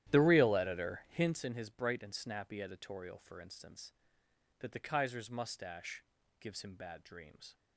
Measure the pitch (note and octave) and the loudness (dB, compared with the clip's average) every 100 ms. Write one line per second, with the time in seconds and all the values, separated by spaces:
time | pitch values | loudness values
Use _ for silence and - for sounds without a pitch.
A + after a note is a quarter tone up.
0 | - C#3+ D#3+ E3 A#2+ G2 F#2 F2 F2 - | 6 6 10 10 8 6 2 -2 -4 -6
1 | - - E3+ E3 C3 A#2+ G#2+ - A#2+ B2 | -8 0 0 2 -4 -6 -8 -2 -2 -2
2 | G#2 - - G#2 G2+ G#2 G2 - - G2 | -6 -10 -6 -6 -6 -6 -6 -8 -10 -8
3 | F2+ F#2+ - F2+ F2 - E2+ F2 - _ | -8 -12 -14 -14 -14 -14 -16 -16 -18 _
4 | _ _ _ _ _ _ A#2+ A2+ - D3+ | _ _ _ _ _ _ -10 -10 -2 0
5 | C3+ B2 G#2+ A#2+ A2+ - F#2 F2 - - | 0 -2 -6 -6 -6 -8 -10 -10 -10 -12
6 | _ _ _ _ A2 G2+ G#2 F2+ F2+ E2 | _ _ _ _ -12 -10 -12 -12 -12 -12
7 | - F2 D#2 - - _ _ | -14 -16 -16 -18 -20 _ _